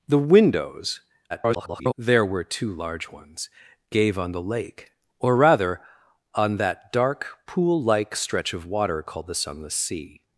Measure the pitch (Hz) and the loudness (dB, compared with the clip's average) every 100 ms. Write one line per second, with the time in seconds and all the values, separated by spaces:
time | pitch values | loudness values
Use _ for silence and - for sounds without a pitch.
0 | - 143 143 202 202 85 71 71 - - | 2 2 8 8 8 2 -4 -8 -10 -10
1 | _ _ _ 85 117 87 - 85 123 127 | _ _ _ -4 -2 -2 -6 -6 -4 -2
2 | 117 120 98 95 85 - 113 82 82 82 | 2 4 4 -2 -6 -6 -6 -4 -8 -8
3 | - 73 76 80 - _ - _ _ 110 | -12 -16 -20 -16 -16 _ -20 _ _ 2
4 | 107 95 90 87 92 117 80 - - _ | 2 0 -4 -6 -6 -6 -8 -14 -20 _
5 | _ _ 127 123 151 131 90 90 - _ | _ _ 0 6 6 6 2 -2 -10 _
6 | _ _ _ - 107 104 98 87 _ 123 | _ _ _ 0 0 2 -2 -2 _ 0
7 | 127 143 - - - - 175 170 113 107 | 0 -2 -10 -14 -6 0 0 2 2 2
8 | 107 - - 98 - 92 85 104 101 80 | 0 -6 -4 -4 -4 -8 -6 -4 -2 -2
9 | 76 82 80 85 - 73 76 - - 85 | -6 -12 -8 -8 -8 -10 -8 -6 -6 -8
10 | 71 - _ | -10 -20 _